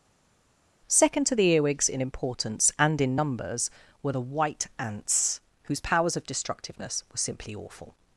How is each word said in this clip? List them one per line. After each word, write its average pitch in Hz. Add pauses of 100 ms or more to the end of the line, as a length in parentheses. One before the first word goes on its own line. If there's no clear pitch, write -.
(880)
Second 294
to 262
the 202
earwigs 147
in 131
importance 123
and 151
in 131
numbers 120 (320)
were 143
the 127
white 151 (120)
ants, - (240)
whose 143
powers 170
of 151
destructiveness -
were -
simply -
awful. - (180)